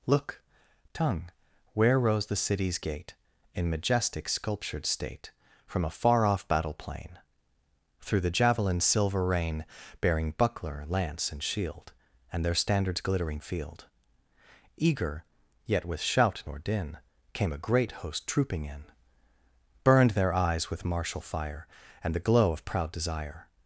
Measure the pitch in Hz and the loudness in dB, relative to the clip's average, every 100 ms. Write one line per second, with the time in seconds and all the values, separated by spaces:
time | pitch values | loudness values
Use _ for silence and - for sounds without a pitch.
0 | - 139 - - _ _ _ _ _ - | 2 0 0 -16 _ _ _ _ _ -2
1 | 160 85 87 _ _ _ _ 107 113 131 | 0 0 -6 _ _ _ _ 2 4 4
2 | 117 107 - 104 - 98 95 90 78 73 | 4 2 0 -2 0 0 0 -2 -6 -6
3 | - - _ _ _ - 85 80 - 120 | -10 -20 _ _ _ -4 -2 -2 0 0
4 | - 78 - - - 104 - 76 - - | 0 -6 -6 -4 -4 -6 -6 -6 -4 -4
5 | 76 - - _ _ _ _ 95 80 - | -6 -8 -18 _ _ _ _ -2 -2 2
6 | 120 120 107 98 - 78 80 - - - | 4 4 4 2 2 0 0 -8 -10 -10
7 | - - _ _ _ _ _ _ _ _ | -12 -18 _ _ _ _ _ _ _ _
8 | - 101 87 85 120 117 98 90 - 107 | 0 2 2 2 2 4 0 2 2 2
9 | 101 98 92 90 82 78 - - - - | 2 2 2 2 0 -4 -8 -16 -20 -2
10 | 92 80 80 - 82 - 80 73 76 95 | 0 2 -2 0 0 0 -8 -8 -4 -2
11 | 82 78 - 73 - - 85 - - _ | -2 -4 -6 -6 -6 -4 -4 -8 -18 _
12 | _ _ _ 85 85 85 - 101 95 87 | _ _ _ -2 0 0 2 2 2 -2
13 | - 95 82 76 - 87 73 80 - _ | -2 -2 -2 -6 -6 -6 -6 -12 -20 _
14 | _ _ _ _ - - _ - 165 151 | _ _ _ _ -20 -20 _ 0 0 2
15 | 78 78 - _ _ _ - 98 87 82 | -2 -4 -14 _ _ _ -2 -2 0 -4
16 | - - 113 - - 71 87 107 76 73 | 0 2 2 0 -10 -8 -4 -2 -4 -10
17 | _ _ _ - 95 73 - 123 117 - | _ _ _ -2 -2 -2 2 2 2 -6
18 | 80 - - - 139 87 73 73 73 _ | -8 -8 -2 0 0 -2 -6 -10 -16 _
19 | _ _ _ _ _ _ _ _ 131 131 | _ _ _ _ _ _ _ _ 6 8
20 | 123 101 92 90 87 82 - 85 92 85 | 6 6 2 2 2 0 -2 -4 -2 -2
21 | 82 - - 82 76 76 - - - - | -2 -6 -6 -6 -4 -8 -14 -20 -20 -6
22 | 90 82 98 117 98 80 - 95 82 82 | -2 0 4 6 4 2 -4 -4 -2 -4
23 | 80 80 73 73 - _ | -4 -4 -6 -12 -18 _